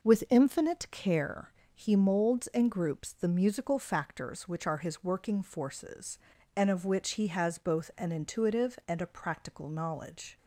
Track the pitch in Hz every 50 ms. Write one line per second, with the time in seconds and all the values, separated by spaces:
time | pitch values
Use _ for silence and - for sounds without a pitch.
0 | _ 220 226 214 - - 254 240 277 277 - 339 311 320 349 - - - - -
1 | - 196 170 156 143 - - - - - _ - - _ _ - - 220 208 196
2 | 196 196 190 202 214 226 254 247 - - - 240 240 240 - 190 170 151 139 -
3 | - - - _ - 175 175 180 190 208 202 - - - 277 269 - - 185 156
4 | 139 - - - 131 - - - - - 175 170 - 175 156 147 170 170 160 -
5 | - 180 185 185 - - 208 202 185 - - 165 135 139 - - - - - -
6 | - - - - _ - - _ _ _ _ 196 202 196 196 180 175 190 190 190
7 | - - - - 214 196 165 190 170 170 165 - _ 180 160 160 160 - - -
8 | - 170 165 160 151 - - 226 220 214 214 233 247 254 247 - _ - 170 170
9 | 180 - - - - 180 156 - _ - _ - - 143 156 156 160 165 156 147
10 | - - 165 - - - - _ _